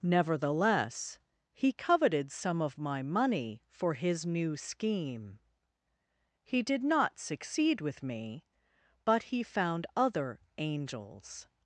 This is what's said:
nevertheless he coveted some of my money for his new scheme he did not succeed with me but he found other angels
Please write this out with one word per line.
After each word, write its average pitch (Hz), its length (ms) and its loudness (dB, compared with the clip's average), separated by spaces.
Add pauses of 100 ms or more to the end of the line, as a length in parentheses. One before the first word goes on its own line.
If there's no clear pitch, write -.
nevertheless 160 1160 2 (340)
he 269 200 2
coveted 202 580 4
some 170 300 -2
of 151 160 0
my 143 240 -4
money 147 680 0
for 170 240 -2
his 165 320 -2
new 165 320 -2
scheme 127 800 -6 (1040)
he 247 200 0
did 262 200 0
not 285 360 2
succeed 302 600 0
with 147 200 -4
me 113 440 -8 (600)
but 226 180 4
he 240 200 -2
found 170 420 0 (100)
other 170 440 0 (180)
angels 135 920 -6 (180)